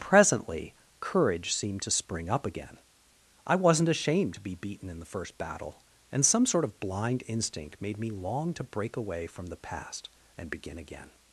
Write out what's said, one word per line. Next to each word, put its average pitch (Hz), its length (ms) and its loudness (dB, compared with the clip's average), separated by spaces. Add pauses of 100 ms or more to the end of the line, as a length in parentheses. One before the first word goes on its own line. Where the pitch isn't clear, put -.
Presently, 139 720 6 (240)
courage 101 540 2
seemed 98 300 -2
to 110 80 -4
spring 85 380 -2
up 117 160 0
again: - 340 -6 (680)
I 165 80 4
wasn't 165 320 6
ashamed 156 480 2
to - 80 -12
be 98 140 -6
beaten 98 340 -8
in 82 100 -8
the 82 60 -12
first - 320 -8
battle, 76 460 -8 (280)
and 143 140 2
some 240 220 6
sort 165 180 2
of 110 140 -8
blind 107 480 -2
instinct 104 520 -6
made 104 200 -6
me 113 100 -4
long 110 460 -4
to - 80 -8
break 107 340 -6
away 87 300 -4
from 90 200 -10
the 85 100 -10
past - 520 -12 (260)
and 82 140 -10
begin 80 300 -10
again. 73 320 -16 (220)